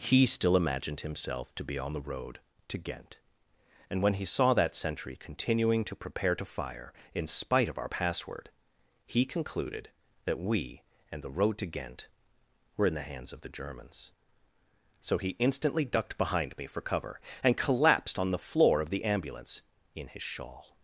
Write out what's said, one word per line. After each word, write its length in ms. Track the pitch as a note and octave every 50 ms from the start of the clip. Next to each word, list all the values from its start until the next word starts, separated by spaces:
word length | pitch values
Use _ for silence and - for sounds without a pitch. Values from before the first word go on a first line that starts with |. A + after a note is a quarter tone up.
| -
He 220 | - B2+ C3 C3
still 320 | A#2 - - - F2+ F2+
imagined 440 | F#2 F2 D2+ C2+ C2+ - D#2+ D2+ -
himself 520 | - D#2 D2+ - - - B1+ B1+ B1 - _
to 100 | - C#2+
be 140 | C2 C#2
on 160 | C2+ C2 C#2+ D2+
the 80 | D2+
road 380 | C#2 C#2+ C#2 C2 B1 B1 B1 - _ _ _ _ _ -
to 100 | - F#2
Ghent, 400 | E2 - - - B1 _ - _ _ _ _ _ _ _ _ _ _ _ _ - -
and 140 | _ G2 F#2
when 140 | F#2+ G#2 G2
he 100 | F#2+ G2
saw 300 | - - - B2+ B2+ B2
that 180 | G#2+ E2+ D#2+ -
sentry 420 | - - D#2+ D#2 - - C2+ C2
continuing 680 | - - - D2 - - - A2+ A2+ A2+ A2+ A2+ A2+ G#2+
to 180 | - - _
prepare 320 | - - - - - F#2 F2+
to 80 | - G2
fire 460 | - - - D2 C2 B1 A#1 A#1+ B1 _ - - - _
in 140 | F2+ D#2+
spite 420 | D#2 - - - _ B2 C3 A#2 D#2+
of 80 | D2+
our 100 | - -
password, 640 | - - - F#2 F2 F2 - - - - - - - _ _ _ _ _ _ _ _ _ _ _
he 200 | - - A#2+ B2+
concluded 640 | C4+ - F3 D3+ - - E2 C#2+ B1 G#1+ A1+ - - _ _ _ _ _ _ _
that 140 | F2+ D#2+ C#2
we 420 | F2 G2+ A2+ F#2+ C2 B1 C2 - _ _ _ _ _ _
and 100 | E2 D#2
the 80 | C#2 C#2
road 300 | C2+ E2+ G2+ A2 G#2+
to 80 | - -
Ghent 420 | E2+ D#2+ D2+ C2 A#1+ B1+ - - - _ _ _ _ _ _ _ _ _ _ _ _ _
were 80 | - G#2
in 80 | F#2 D#2+
the 80 | D2
hands 320 | C2+ C#2+ C#2+ B1+ B1+ - -
of 80 | C2
the 80 | - C#2+
Germans. 640 | C#2+ - C2+ C#2+ C2+ A#1 A1 A#1 - - - - _ _ _ _ _ _ _ _ _ _ _ _ _ _ _ _ _ _
So 160 | - - G2+
he 180 | E2 F#2 F#2 -
instantly 460 | - A#2+ C3+ C3 - - D3 - D#3+ D3
ducked 320 | A#2+ - A2+ - - -
behind 400 | - F#2 E2+ F#2 F2 D2+ C#2 -
me 100 | - C#2
for 140 | C#2 - E2+
cover 400 | - - F#2+ E2+ - - - - - - - - -
and 140 | B2+ A#2+
collapsed 600 | - - - C3 A#2+ D3 D#3+ A2+ - - - -
on 140 | - F#2+ F#2+
the 120 | F#2 F2 -
floor 360 | - - D#3 E3 A2+ D#2 D2+
of 100 | D#2 D#2
the 140 | F#2+ G2 -
ambulance 580 | G#2+ G#2 G2 D#2+ C#2 A#1+ A#1+ A#1+ - - - _ _ _ _ _ _ _
in 140 | D#2+ C#2+
his 140 | C2 - -
shawl. 560 | - - - - B1+ B1+ B1+ C2+ - - _ _